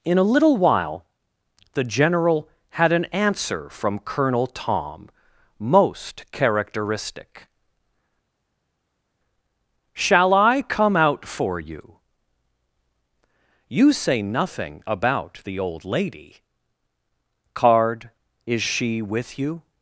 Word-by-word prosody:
In 175 +2 +1
a 185 - +5
little 290 +7 +5
while 175 -6 +1 0.7
the 135 - -1
general 155 +6 +1 0.2
had 165 0 +2
an 170 0 +2
answer 205 +3 -2
from 105 0 -4
Colonel 130 -1 -1
Tom, 130 - -6 0.5
most - - +1
characteristic: 105 0 -3 2.5
Shall 180 +2 +4
I 225 +8 +5
come 210 -6 +1
out 150 -10 +2
for 95 -3 -4
you? 80 -2 -14 1.7
You 280 +7 +5
say 130 - -1
nothing 100 - -5
about - - -2
the 95 -1 -8
old 85 -5 -6
lady; - - -6 1.2
card 115 0 +3 0.4
is 115 -2 -2
she 115 0 -1
with 110 +5 -6
you?" 155 +4 -5
135 Hz, 95 wpm, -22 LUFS, 110-175 Hz, 2.5 s, a